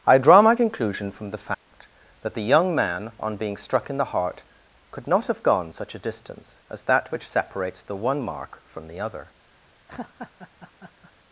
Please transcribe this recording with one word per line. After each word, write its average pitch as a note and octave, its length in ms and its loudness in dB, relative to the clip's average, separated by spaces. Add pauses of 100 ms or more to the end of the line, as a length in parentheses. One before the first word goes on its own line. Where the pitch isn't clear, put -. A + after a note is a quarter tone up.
"I B2+ 100 8
draw D#3 240 10
my A3 140 6
conclusion B2 580 0
from G2+ 220 -10
the G2+ 120 -10
fact - 440 -10 (320)
that - 140 -4
the A2 180 0
young F3 200 4
man, G#2 460 -2
on G#2+ 180 -6
being G2+ 200 -4
struck - 340 -2
in C#3 60 -6
the C3+ 180 -4
heart, G#2 300 -4 (480)
could - 160 -12
not G3 180 0
have - 160 -4
gone F2+ 300 0
such - 240 -10
a G2 100 -12
distance - 640 -10
as - 140 -12
that - 280 0
which - 180 -8
separates F#2 560 -4
the G2+ 140 -8
one C3 240 -2
mark D2 460 -8
from D#2+ 220 -14
the E2+ 100 -12
other." F#2 320 -10 (2000)